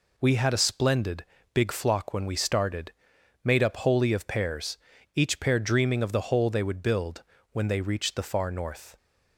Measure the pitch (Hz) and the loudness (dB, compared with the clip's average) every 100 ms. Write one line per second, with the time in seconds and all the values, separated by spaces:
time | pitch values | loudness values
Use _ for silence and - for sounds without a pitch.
0 | _ _ 127 127 135 123 - - 127 135 | _ _ 2 4 2 2 0 2 2 2
1 | 95 85 - _ _ 127 110 - 123 104 | -2 -6 -12 _ _ 0 0 0 0 0
2 | - 101 98 92 - 110 98 87 80 _ | -2 -4 -4 -2 0 0 0 -4 -10 _
3 | _ _ _ _ 123 127 117 - 131 123 | _ _ _ _ 0 2 2 2 2 2
4 | 123 104 - 113 90 76 - - _ - | 2 0 -2 -2 -2 -4 -8 -12 _ -20
5 | _ - 143 - 139 123 107 123 127 120 | _ -2 0 0 0 0 2 2 2 0
6 | 110 104 - 123 117 107 98 92 117 107 | 0 -2 0 2 2 0 -2 -2 0 0
7 | 85 85 _ _ _ 110 104 98 95 104 | -2 -10 _ _ _ -4 0 0 0 -2
8 | - - - 101 92 90 82 76 - - | -2 -4 -4 -2 -2 -4 -6 -8 -20 -20
9 | _ _ _ | _ _ _